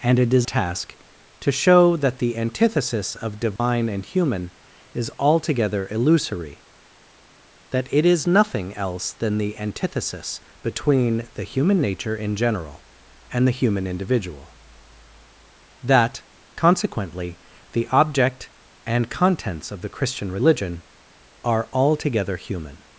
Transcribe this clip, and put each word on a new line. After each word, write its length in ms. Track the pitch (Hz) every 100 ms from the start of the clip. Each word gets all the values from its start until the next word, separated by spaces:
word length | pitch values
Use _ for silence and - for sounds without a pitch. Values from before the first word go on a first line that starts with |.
And 160 | 120 127
it 140 | 120
is 140 | 127
task 560 | 117 131 90 87 - - - - - _
to 100 | -
show 460 | 127 - 180 175 165
that 220 | 139 123
the 180 | 123 117
antithesis 760 | 113 - 226 165 - 110 95
of 260 | - 113 104
divine 480 | 117 98 123 120 117
and 160 | 98
human 460 | - 185 165 98 87 - - - -
is 180 | 135 117 -
altogether 720 | 139 160 165 123 107 98 95
illusory, 720 | 110 135 160 - 90 78 71 _ - _ _ _ - _ _ _ _ _
that 180 | 127 131
it 140 | 143
is 220 | 170 175 175
nothing 460 | 185 208 110 90
else 380 | 101 95 90 -
than 240 | - 110 107
the 220 | 104 104
antithesis 800 | 104 - 185 127 - 85 - - - -
between 640 | 117 - - 135 120 113 117
the 80 | -
human 380 | 95 127 165 196
nature 340 | 113 95 113
in 220 | 110 107 104
general, 460 | 120 101 78 73 - - - - -
and 120 | 123
the 120 | 127 127
human 280 | 120 98
individual: 680 | 95 90 98 123 90 73 69 - - - - - - - - _ - _ _ -
that, 400 | 120 131 117 - - - -
consequently, 840 | - 165 180 - - 92 87 90 85 - - -
the 160 | 117 113
object 580 | 131 156 135 127 127 - _ - - -
and 240 | 120 113
contents 600 | - 185 175 - 82 -
of 80 | 98
the 80 | 101
Christian 420 | - 131 - 98
religion 520 | 95 143 156 92 87 - _ _ _ - _
are 240 | 120 113 113
altogether 640 | 131 139 151 147 113 95 90
human. 480 | - 92 76 73 -